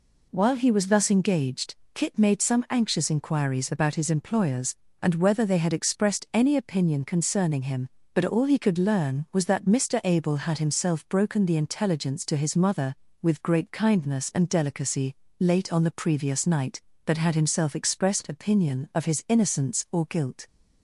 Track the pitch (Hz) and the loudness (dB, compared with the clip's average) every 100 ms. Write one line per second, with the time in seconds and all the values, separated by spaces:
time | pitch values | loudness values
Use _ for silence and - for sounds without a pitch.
0 | _ _ _ 170 220 262 254 208 190 214 | _ _ _ 0 0 4 2 2 4 2
1 | - 196 180 175 131 131 - - - - | 4 2 4 0 0 -4 -12 -12 -18 -6
2 | 311 - 208 202 - 240 240 254 214 - | -4 2 2 2 2 0 0 -2 0 -2
3 | - 151 - 156 139 131 131 151 151 165 | 0 -2 0 -2 0 -2 -4 0 0 0
4 | 151 156 - 226 180 127 127 - - _ | -2 -2 -2 -2 0 -2 -6 -10 -20 _
5 | 190 165 190 214 208 185 165 160 - - | -2 2 2 2 2 2 2 0 -4 0
6 | 208 196 - 214 262 285 - 190 175 143 | -2 -2 -4 0 2 0 -2 0 0 0
7 | 139 175 156 208 170 143 131 131 131 - | -2 -2 0 0 0 -2 -4 -6 -8 -12
8 | _ - 180 208 277 277 220 170 180 214 | _ -2 0 0 2 2 2 2 0 2
9 | 143 135 151 190 180 190 190 240 - 240 | 0 -2 -2 -4 0 0 2 2 2 -2
10 | 185 170 156 147 147 156 156 - 180 160 | 2 0 2 -2 -2 -2 -2 0 -2 -2
11 | - 190 208 214 185 160 151 - 208 156 | -2 0 0 0 2 2 -2 -2 -2 -2
12 | 139 139 - 151 151 170 190 196 135 - | -2 -6 -4 -2 0 2 0 0 -4 -6
13 | - _ 170 151 - 165 175 - 220 208 | -18 _ -2 -2 0 0 -2 -2 2 2
14 | 143 135 - - 170 175 143 - 139 143 | 0 -4 -4 0 2 2 0 -4 -4 -2
15 | 131 - - _ 175 175 - 170 165 - | -4 -6 -20 _ 2 2 0 0 0 -2
16 | 175 147 139 135 175 156 131 - _ - | -2 0 -2 -2 0 0 -2 -8 _ -10
17 | - 160 170 160 156 - 156 160 - - | -4 0 2 2 0 0 -2 -2 -6 0
18 | 190 202 - 151 - 208 160 131 143 165 | 0 -2 -8 -8 0 2 2 -2 -4 -4
19 | 160 156 - 233 196 - 135 - - 175 | -2 -4 0 2 2 0 -2 -4 -4 -4
20 | 156 175 131 - - _ _ _ | -2 -2 -4 -6 -20 _ _ _